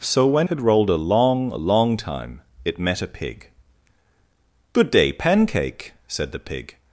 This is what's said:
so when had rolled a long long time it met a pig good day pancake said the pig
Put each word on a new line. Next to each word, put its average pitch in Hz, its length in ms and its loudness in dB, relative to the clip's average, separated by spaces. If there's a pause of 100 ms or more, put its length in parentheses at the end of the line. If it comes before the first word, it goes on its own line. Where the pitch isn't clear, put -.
so 131 220 2
when 143 240 2
had 151 160 -4
rolled 107 280 4
a 90 60 4
long 120 560 2
long 107 440 0
time 62 460 -10 (240)
it 85 140 -4
met 90 240 -2
a 98 40 -6
pig 62 440 -14 (1200)
good - 180 4
day 73 220 4
pancake 165 800 -2 (160)
said 67 240 -8
the 80 60 -12
pig 65 380 -12 (160)